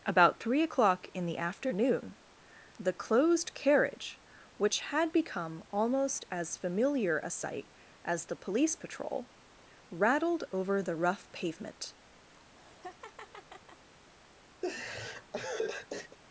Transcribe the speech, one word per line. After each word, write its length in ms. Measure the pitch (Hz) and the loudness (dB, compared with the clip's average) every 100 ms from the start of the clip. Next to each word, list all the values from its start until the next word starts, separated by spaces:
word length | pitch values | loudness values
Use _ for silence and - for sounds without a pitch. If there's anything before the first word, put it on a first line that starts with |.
About 340 | - 180 170 - | 4 8 8 6
three 240 | 220 269 | 0 2
o'clock 440 | 320 - 202 185 - | 2 4 4 4 -4
in 140 | 185 170 | -4 -4
the 100 | - | -2
afternoon 800 | 170 - 262 190 269 175 - - - - - - - - | -4 -2 -2 2 2 2 -2 -16 -20 -20 -20 -20 -20 -4
the 140 | 180 | -2
closed 600 | 180 - 226 320 339 - | -2 2 4 4 2 -2
carriage 680 | - 277 285 147 - - - - - - - | -2 4 4 4 -2 -12 -12 -20 -20 -20 0
which 220 | 208 - | 0 0
had 320 | - 285 330 | -2 0 2
become 520 | 330 320 190 165 160 - | 2 0 -4 -6 -8 -4
almost 560 | 202 226 269 269 - - | 0 2 2 0 -4 -6
as 260 | 180 165 - | -6 -4 -4
familiar 640 | 180 185 269 285 190 156 | -4 0 2 2 2 0
a 100 | 170 | -2
sight 420 | - - - - - - - | -6 -6 -8 -10 -20 -20 -10
as 220 | - 170 - | -4 -4 -4
the 100 | 160 | -8
police 380 | - 208 311 | -2 0 2
patrol, 560 | - - - - - 247 - - - - - - | 0 -10 -8 -6 -6 -8 -18 -20 -20 -20 -20 -14
rattled 540 | 165 208 294 339 339 - | 0 2 4 2 -2 -2
over 300 | 190 185 196 | -4 0 0
the 140 | 185 165 | 0 0
rough 340 | 175 202 - | 0 0 -10
pavement. 640 | - 175 - - - - - - - - - - - - - 359 - 440 - 403 415 - 381 - 349 - - - - - - - - 359 - - - - - - - 523 - - - - 277 - - - | -8 -6 -6 -14 -12 -14 -14 -20 -20 -20 -20 -20 -20 -20 -16 -16 -16 -20 -18 -20 -20 -20 -20 -20 -20 -20 -20 -20 -20 -20 -20 -20 -6 -6 -4 -10 -10 -10 -12 -10 -8 -6 -4 -4 -4 -10 -10 -12 -20 -20